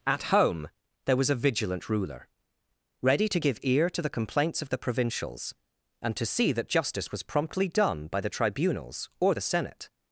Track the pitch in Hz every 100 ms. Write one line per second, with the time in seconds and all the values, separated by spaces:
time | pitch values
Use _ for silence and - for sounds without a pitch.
0 | - 139 - 202 135 82 76 _ _ _
1 | - 131 135 131 135 117 98 90 - 107
2 | 87 62 - _ _ _ _ _ _ _
3 | 127 151 214 170 147 117 135 131 175 -
4 | 147 - 110 147 160 - 139 127 - 120
5 | 120 - 69 60 - - _ _ _ _
6 | 117 110 117 - 220 113 - 165 151 101
7 | - 104 - 147 156 190 190 - 185 80
8 | 76 98 101 - 113 104 175 101 62 -
9 | - _ 196 98 - 175 117 - - _
10 | _